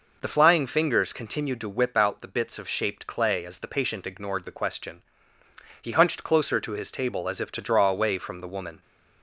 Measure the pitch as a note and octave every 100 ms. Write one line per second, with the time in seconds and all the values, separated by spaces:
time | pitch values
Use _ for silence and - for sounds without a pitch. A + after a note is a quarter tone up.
0 | _ _ A2 D3 D#3+ F3 C3 D#3 D#3+ A2+
1 | F#2+ - A2+ D3+ D3 A#2+ A2 G2+ B2 A2+
2 | G#2 - G#2+ B2 A2+ - F#2+ - G#2+ -
3 | - - A2+ F#2+ F2 F2 - C#3+ B2+ G#2
4 | F#2+ F#2 G2+ F#2+ F2+ - G2+ - - E2+
5 | _ _ _ _ _ - - - A#2+ A2
6 | E3+ - - D#3+ D3 A#2 G#2 G#2+ G2 -
7 | B2+ G2 F2+ G2 G#2+ - G#2 A2+ G2 F#2+
8 | G#2+ F#2+ - F2+ F2+ F#2+ F2 E2 _ _
9 | _ _